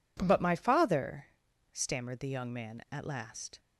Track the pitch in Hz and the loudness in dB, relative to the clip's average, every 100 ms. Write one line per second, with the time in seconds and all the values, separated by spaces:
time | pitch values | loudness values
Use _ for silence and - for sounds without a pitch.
0 | _ - 185 190 175 170 - 285 294 151 | _ -2 4 6 4 2 4 4 6 2
1 | - 143 - _ _ _ _ - - 139 | 0 -8 -16 _ _ _ _ -6 -4 -4
2 | 123 123 135 135 123 120 110 117 - 143 | -4 -6 -4 -4 -4 -6 -8 -12 -10 -8
3 | - 135 110 - - - _ | -6 -6 -8 -12 -14 -14 _